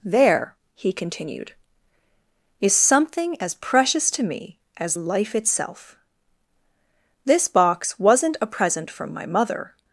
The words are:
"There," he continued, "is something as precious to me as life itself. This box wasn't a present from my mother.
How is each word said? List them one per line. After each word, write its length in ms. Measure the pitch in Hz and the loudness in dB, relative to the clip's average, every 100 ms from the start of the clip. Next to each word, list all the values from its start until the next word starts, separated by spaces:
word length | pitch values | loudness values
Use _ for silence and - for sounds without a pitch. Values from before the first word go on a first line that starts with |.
"There," 520 | 202 214 262 160 - _ _ | 0 2 4 2 -2 _ _
he 180 | _ 190 | _ -6
continued, 600 | - 170 - 156 - - - _ _ _ _ _ _ _ _ _ _ | -4 -8 -8 -10 -10 -14 -18 _ _ _ _ _ _ _ _ _ _
"is 160 | 202 | 0
something 640 | - - 277 311 - 339 339 | 2 4 4 2 -2 -6 -6
as 140 | 180 | -8
precious 540 | - - 254 262 320 - | -10 0 2 2 0 -2
to 120 | - | -2
me 340 | 208 - - _ _ - | -4 -4 -10 _ _ -12
as 200 | 165 | -8
life 400 | 175 165 202 214 | -6 -2 -2 -2
itself. 640 | 277 220 - - - - _ _ _ _ _ _ _ _ _ _ _ _ _ | -2 -2 -4 -6 -10 -20 _ _ _ _ _ _ _ _ _ _ _ _ _
This 220 | 254 339 - | 2 2 4
box 520 | - 175 175 - - | 4 4 2 -6 2
wasn't 380 | 196 254 320 - | 4 4 2 -2
a 60 | 220 | -6
present 420 | - 175 165 160 | -2 -2 -2 -8
from 240 | - - | -12 -10
my 120 | - | -10
mother. 500 | - 185 226 - - _ _ | -2 0 0 -4 -10 _ _